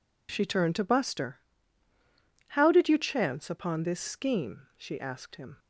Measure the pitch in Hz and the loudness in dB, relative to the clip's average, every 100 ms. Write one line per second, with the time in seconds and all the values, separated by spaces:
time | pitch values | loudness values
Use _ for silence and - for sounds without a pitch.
0 | _ _ - - 196 190 170 170 190 254 | _ _ -12 -4 -2 2 2 0 2 0
1 | 254 - 123 - _ _ _ _ _ _ | 0 -6 -8 -10 _ _ _ _ _ _
2 | _ _ _ _ _ - 311 339 349 302 | _ _ _ _ _ 4 8 8 6 2
3 | - 269 165 139 - 170 180 160 165 175 | 2 0 0 -2 -8 -8 -4 -2 -2 -4
4 | - - 269 226 117 131 - _ - 151 | -8 -6 -2 -2 -4 -10 -20 _ -10 -8
5 | 135 127 - - 170 147 | -8 -10 -14 -16 -16 -16